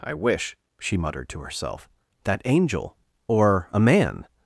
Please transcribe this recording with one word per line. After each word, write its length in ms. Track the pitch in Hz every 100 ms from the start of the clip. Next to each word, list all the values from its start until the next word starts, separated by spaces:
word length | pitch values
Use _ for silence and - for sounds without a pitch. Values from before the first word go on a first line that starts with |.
"I 120 | -
wish," 420 | 76 110 90 - - _ _
she 180 | - 95
muttered 320 | 78 67 64
to 120 | -
herself, 460 | - - 64 - - _ _ _
"that 180 | - 98
angel 540 | - 151 175 98 - _ _ _ -
or 420 | 110 104 98 -
a 80 | 101
man." 460 | 113 196 98 50 - _